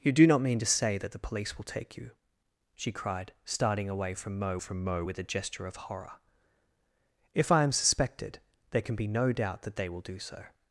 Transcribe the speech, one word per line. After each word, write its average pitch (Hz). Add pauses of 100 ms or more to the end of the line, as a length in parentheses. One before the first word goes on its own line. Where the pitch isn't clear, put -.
You 143
do 147
not 151
mean 127
to 110
say 107
that 101
the -
police -
will 101
take -
you?" 120 (640)
she -
cried, 95 (120)
starting 104
away 98
from 98
mo 95
from 92
mo 90
with 90
a 92
gesture -
of 92
horror." - (1120)
If 156
I 156
am 139
suspected, - (320)
there 117
can 113
be 107
no 120
doubt 98
that 101
they 95
will 87
do 92
so. - (260)